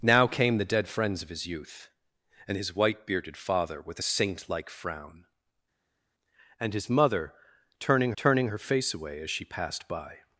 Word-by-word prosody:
Now 120 +2 +9
came 120 -1 +3
the 100 - 0
dead 110 +2 +1
friends 100 -6 -1
of 80 - -12
his 85 -1 -6
youth, 85 -4 -10 0.6
and 100 -1 -2
his 95 -2 -4
white 110 +1 +2
bearded 95 -3 -3
father, - - -1
with - - -12
a - - -2
saint 95 -4 +1
like - - -4
frown, 80 0 -10 1.4
and 115 -2 -2
his 105 -2 -4
mother 140 +2 +3 0.5
turning 130 -3 +4
turning 130 -3 +5
her 105 -1 -5
face 135 +1 +1
away 75 -1 -9
as 80 - -9
she - - -2
passed - - -6
by. - - -9
105 Hz, 175 wpm, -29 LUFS, 85-120 Hz, 1.4 s, Now